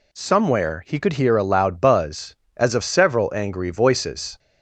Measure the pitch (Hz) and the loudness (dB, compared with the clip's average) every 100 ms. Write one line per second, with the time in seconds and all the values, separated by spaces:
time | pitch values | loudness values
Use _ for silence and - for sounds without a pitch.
0 | _ - - 190 208 117 80 80 - 147 | _ -16 0 0 2 0 -2 -6 -8 -4
1 | 202 135 127 113 98 95 98 87 131 104 | -4 0 2 2 2 2 0 4 4 4
2 | 78 76 - _ _ - 120 113 - - | 0 -10 -16 _ _ -2 0 0 0 2
3 | 185 120 98 104 101 95 90 90 127 131 | 2 2 -2 -2 -6 -6 -8 2 2 2
4 | - - - - _ _ | -4 -10 -14 -16 _ _